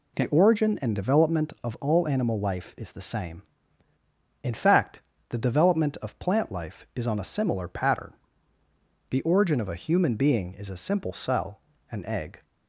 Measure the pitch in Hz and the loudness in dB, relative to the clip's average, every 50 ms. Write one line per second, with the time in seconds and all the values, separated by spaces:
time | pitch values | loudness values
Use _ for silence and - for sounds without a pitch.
0 | _ _ _ - 127 - 139 156 190 220 226 214 214 214 208 - - 120 104 101 | _ _ _ -2 0 2 4 6 6 6 6 4 2 0 0 0 0 0 0 0
1 | 95 120 135 151 165 151 165 156 151 151 - _ - 120 110 - - 143 160 175 | 0 2 4 4 4 4 2 0 0 -2 -6 _ -6 -6 -6 -4 -2 2 2 2
2 | 175 151 139 131 123 117 113 104 101 101 92 92 - - - - 117 - - - | 2 2 0 0 0 0 0 0 0 -2 -2 -4 -6 -12 -12 -12 -12 -10 -6 -4
3 | - - - 110 92 82 82 85 - _ _ _ _ _ _ _ _ _ _ _ | -4 -2 -2 -2 -4 -6 -10 -12 -16 _ _ _ _ _ _ _ _ _ _ _
4 | _ _ _ _ _ _ _ _ - 127 117 - - 196 202 139 95 - - - | _ _ _ _ _ _ _ _ -6 -6 -6 2 4 6 6 6 4 0 -12 -20
5 | _ _ _ _ _ _ - 117 113 127 113 147 165 185 170 160 156 147 143 - | _ _ _ _ _ _ -6 -2 0 2 4 4 4 4 4 2 0 -2 -2 -6
6 | - 131 - _ - 180 196 226 - - 101 90 82 80 - - - _ _ 123 | -10 -10 -10 _ -2 0 0 0 -2 -2 -6 -6 -6 -8 -10 -16 -20 _ _ -4
7 | 117 120 107 104 95 - - - 220 185 113 92 87 87 _ - - 135 123 - | -2 -2 -2 -2 -2 -2 -2 -2 0 -2 -2 -2 -4 -6 _ -2 0 0 0 -2
8 | - 82 - _ _ _ _ _ _ _ _ _ _ _ _ _ _ _ _ _ | -4 -16 -18 _ _ _ _ _ _ _ _ _ _ _ _ _ _ _ _ _
9 | _ _ - 131 - 165 175 196 208 170 156 120 107 90 85 85 - - 165 185 | _ _ -4 -2 0 2 2 2 2 2 0 0 0 -4 -6 -6 -2 0 0 2
10 | 185 139 117 107 135 147 135 107 90 87 90 - 101 98 95 92 - - 202 196 | 2 2 2 2 2 2 2 2 0 -4 -8 -10 -10 -8 -6 -4 -2 -2 -2 -2
11 | - 95 87 - - - 131 104 85 85 - _ _ _ _ _ _ _ - 107 | -2 -6 -6 -4 -4 -2 -2 -2 -2 -4 -10 _ _ _ _ _ _ _ -8 -8
12 | 85 98 113 92 78 85 104 - _ _ _ _ _ | -6 -4 -4 -4 -4 -6 -12 -18 _ _ _ _ _